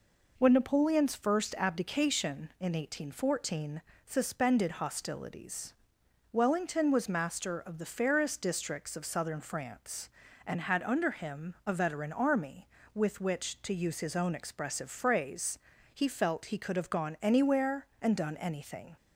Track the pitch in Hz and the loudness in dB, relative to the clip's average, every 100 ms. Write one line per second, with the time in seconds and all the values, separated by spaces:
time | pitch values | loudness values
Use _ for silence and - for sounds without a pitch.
0 | _ _ _ _ 254 254 247 285 302 311 | _ _ _ _ 8 8 6 4 6 4
1 | 285 - 208 208 - - 190 170 180 - | 4 2 2 2 2 0 -2 0 -2 0
2 | 294 - 160 139 156 - 185 165 147 - | 2 2 -2 -4 -12 -6 -2 -2 -4 -8
3 | 147 - 262 285 - 160 151 151 - - | -10 -2 0 0 -2 -4 -4 -8 -12 -20
4 | _ - - - 254 247 175 - 147 - | _ -2 -2 0 4 4 2 0 -4 -4
5 | - 147 - - - - - _ _ _ | -6 -6 -8 -12 -12 -12 -12 _ _ _
6 | _ _ _ 226 240 339 359 330 302 269 | _ _ _ 2 4 2 0 2 4 4
7 | - 170 170 - 190 170 - 165 165 - | 2 -2 -2 -4 -4 -6 -8 -10 -10 -2
8 | 247 294 302 - 185 165 - 147 - 160 | 2 4 2 0 -2 -2 -4 -6 -6 -10
9 | - 175 165 156 - 165 127 107 - - | -4 -2 -2 -4 -6 -6 -6 -12 -12 -12
10 | - - - - - 170 165 185 - 277 | -12 -18 -20 -14 -6 -4 0 0 2 0
11 | 339 - 156 143 165 - - 180 175 147 | 0 -2 -8 -8 -10 -6 -4 0 0 0
12 | 151 160 269 269 139 160 - - - 208 | -6 0 2 2 0 -10 -20 -20 -12 0
13 | 208 - 190 175 - - - 185 175 156 | 0 0 -2 -2 -4 -8 -4 -2 -2 -2
14 | 160 175 180 156 - - 143 - 131 - | -2 0 0 -2 -6 -8 -6 -6 -8 -2
15 | 254 214 139 - - - _ _ - - | 2 2 0 -6 -6 -6 _ _ -20 -2
16 | 277 - 180 160 - 208 - 180 160 180 | -2 2 0 0 -4 -6 -2 -4 -2 -2
17 | 156 160 208 247 277 269 269 277 - _ | -2 -2 4 6 6 4 2 -4 -10 _
18 | 226 196 151 156 180 147 - - 101 165 | 0 2 0 -2 -6 -6 -10 -12 -14 -20
19 | _ | _